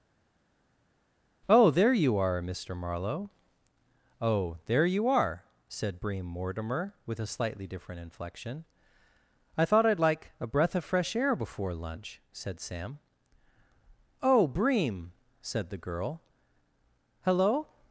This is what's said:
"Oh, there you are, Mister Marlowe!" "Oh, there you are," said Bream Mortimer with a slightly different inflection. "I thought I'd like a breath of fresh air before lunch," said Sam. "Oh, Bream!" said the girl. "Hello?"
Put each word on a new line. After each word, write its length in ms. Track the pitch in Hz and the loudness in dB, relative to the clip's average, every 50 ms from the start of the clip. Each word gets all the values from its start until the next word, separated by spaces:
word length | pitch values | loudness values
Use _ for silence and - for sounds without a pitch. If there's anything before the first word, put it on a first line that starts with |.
| _ _ _ _ _ _ _ _ _ _ _ _ _ _ _ _ _ _ _ _ _ _ _ _ _ _ _ _ _ - | _ _ _ _ _ _ _ _ _ _ _ _ _ _ _ _ _ _ _ _ _ _ _ _ _ _ _ _ _ 6
"Oh, 220 | 202 247 233 170 | 8 8 8 8
there 220 | 127 160 202 247 | 6 6 4 4
you 240 | 262 220 156 131 107 | 4 4 4 4 4
are, 240 | 98 95 92 90 90 | 4 2 2 0 0
Mister 340 | 87 90 90 - - - 92 | -2 -4 -6 -8 -8 -8 -8
Marlowe!" 540 | 87 87 87 87 87 92 104 131 175 202 202 _ _ _ _ _ _ _ _ _ _ _ _ _ _ _ _ _ _ | -6 -4 -4 -4 -2 -2 -4 -4 -6 -8 -10 _ _ _ _ _ _ _ _ _ _ _ _ _ _ _ _ _ _
"Oh, 380 | 113 113 110 101 92 85 82 80 _ | -2 0 0 0 0 -2 -6 -10 _
there 220 | - 113 135 165 | 0 2 2 4
you 200 | 180 185 202 220 247 | 2 2 0 0 2
are," 360 | 277 233 123 85 80 87 _ _ _ _ _ _ | 2 2 0 0 -4 -8 _ _ _ _ _ _
said 320 | - - 110 104 87 90 | -8 -6 -4 -4 -4 -4
Bream 240 | - 104 98 95 90 | -4 -4 -4 -4 -6
Mortimer 720 | 87 85 87 92 92 95 92 - 110 123 151 185 202 _ _ _ | -6 -6 -4 -4 -4 -4 -4 -4 -4 -4 -4 -4 -6 _ _ _
with 160 | - 113 101 | -8 -6 -6
a 60 | 110 | -6
slightly 400 | - - - 120 110 - 98 98 | -8 -4 -4 -4 -4 -4 -8 -10
different 340 | 85 95 90 - - 92 85 | -8 -10 -10 -10 -12 -12 -12
inflection. 640 | 85 82 - - 87 87 - - - 113 131 156 165 _ _ _ _ _ _ _ _ _ _ _ _ _ _ _ _ _ _ | -12 -14 -12 -10 -12 -12 -10 -12 -10 -10 -10 -10 -14 _ _ _ _ _ _ _ _ _ _ _ _ _ _ _ _ _ _
"I 120 | - 165 | 0 2
thought 180 | - 214 220 226 | 4 4 4 6
I'd 140 | 226 208 165 | 4 4 4
like 340 | 160 160 156 - - - _ _ | 2 2 2 0 -6 -20 _ _
a 60 | - | -10
breath 280 | 113 - 143 160 - - | -2 2 2 2 2 0
of 120 | 180 - | -4 -4
fresh 280 | - - 180 170 - - | 0 -2 -2 0 0 -2
air 220 | 226 262 285 247 | -2 0 0 0
before 380 | 143 113 - - - 98 92 87 | -2 -4 -8 -4 -4 -4 -4 -4
lunch," 440 | 80 82 80 80 80 107 - - _ _ _ | -4 -6 -8 -8 -10 -12 -16 -18 _ _ _
said 280 | _ - - 104 90 82 | _ -10 -8 -8 -8 -8
Sam. 400 | - - 92 85 87 107 143 147 _ _ _ _ _ _ _ _ _ _ _ _ _ _ _ _ _ - - _ _ _ _ _ | -10 -10 -8 -8 -8 -8 -10 -14 _ _ _ _ _ _ _ _ _ _ _ _ _ _ _ _ _ -20 -20 _ _ _ _ _
"Oh, 240 | - 262 269 240 180 | 2 4 6 6 4
Bream!" 680 | 139 120 175 214 269 269 220 165 120 98 92 82 87 - _ _ _ _ _ | 2 0 0 0 2 2 2 0 0 -2 -4 -8 -12 -16 _ _ _ _ _
said 280 | - - - 113 95 85 | -16 -4 -4 -4 -4 -4
the 120 | 101 87 | -8 -8
girl. 400 | - 90 85 85 92 120 160 165 _ _ _ _ _ _ _ _ _ _ _ _ _ _ _ _ _ _ _ _ | -6 -6 -4 -4 -4 -6 -6 -10 _ _ _ _ _ _ _ _ _ _ _ _ _ _ _ _ _ _ _ _
"Hello?" 440 | _ 185 185 180 185 202 240 302 311 - _ _ _ _ | _ 0 2 4 4 4 2 2 -2 -6 _ _ _ _